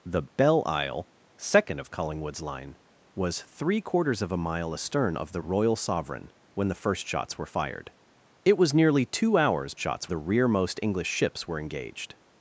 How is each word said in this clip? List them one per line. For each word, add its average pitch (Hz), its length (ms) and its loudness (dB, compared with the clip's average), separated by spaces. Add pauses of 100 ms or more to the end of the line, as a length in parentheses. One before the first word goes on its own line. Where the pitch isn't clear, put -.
The 87 180 0 (140)
"Belleisle," 78 680 2 (300)
second - 440 2
of - 100 -14
Collingwood's 156 500 -4
line, 69 360 -10 (380)
was 90 280 -2
three 196 380 -2
quarters 143 420 0
of 85 80 -2
a 90 60 0
mile 82 360 -2
astern 98 440 -2
of 76 160 -6
the 87 80 -4
"Royal 101 340 2
Sovereign" 71 560 -4 (240)
when 101 140 0
the 90 60 0
first - 320 -2
shots - 300 -4
were 76 100 -6
fired. 69 440 -6 (540)
It 196 120 6
was 160 160 4
nearly 151 320 6
two 226 320 0
hours 85 420 2
shots - 300 -4
the 87 100 -2
rearmost 98 640 2
English 92 260 -2
ships - 380 -2
were 80 140 -4
engaged. 71 560 -10 (240)